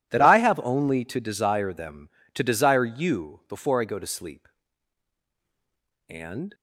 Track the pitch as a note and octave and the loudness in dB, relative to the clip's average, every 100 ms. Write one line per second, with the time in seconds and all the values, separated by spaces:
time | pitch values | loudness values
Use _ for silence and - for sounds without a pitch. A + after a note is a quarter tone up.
0 | _ A#2+ D3 G#3+ A#3 D3+ B2 C3 C#3+ C3 | _ 4 8 8 6 0 0 0 2 0
1 | A#2 C3 A2 G2+ G#2 G#2 G2 E2+ D#2+ D2 | -2 -6 -6 -2 0 0 -2 -6 -12 -14
2 | D2+ _ _ - B2 G#2+ C#3 C3 A#2+ A#2 | -20 _ _ -4 -2 2 4 4 0 -2
3 | F3 A2 D2+ - _ G2+ D3 B2+ G#2+ G2+ | -2 -2 -6 -16 _ -6 -2 -2 -2 -6
4 | G2+ - F2 C#2 _ _ _ _ _ _ | -8 -10 -10 -14 _ _ _ _ _ _
5 | _ _ _ _ _ _ _ _ _ _ | _ _ _ _ _ _ _ _ _ _
6 | _ E2 E2 G2+ G3 - | _ -14 -12 -10 -12 -14